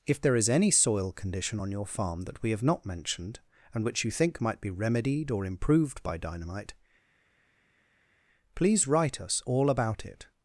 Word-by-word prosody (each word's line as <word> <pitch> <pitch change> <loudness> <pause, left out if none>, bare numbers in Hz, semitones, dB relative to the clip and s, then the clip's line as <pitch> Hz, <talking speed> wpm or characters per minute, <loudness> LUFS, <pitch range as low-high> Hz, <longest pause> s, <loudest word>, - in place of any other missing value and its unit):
If 145 -1 0
there 140 -4 +3
is 115 -1 +4
any 190 - +4
soil 100 - +5
condition 95 +3 -5
on 100 -1 -6
your 100 0 -6
farm 90 -3 -5
that 90 - -13
we 115 - -1
have 110 +1 -3
not 165 +5 +1
mentioned, 90 +3 -6 0.3
and 110 -1 -2
which 120 0 -1
you 115 - -2
think 165 +7 0
might 110 -2 -3
be 105 - -6
remedied 120 - -1
or 100 -4 -2
improved 145 - +1
by 80 - -5
dynamite, 85 +5 -10 1.8
please 190 -2 +4
write 155 -2 +2
us - - -1
all 130 +2 +2
about 110 -7 -1
it. - - -17
110 Hz, 180 wpm, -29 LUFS, 95-140 Hz, 1.8 s, soil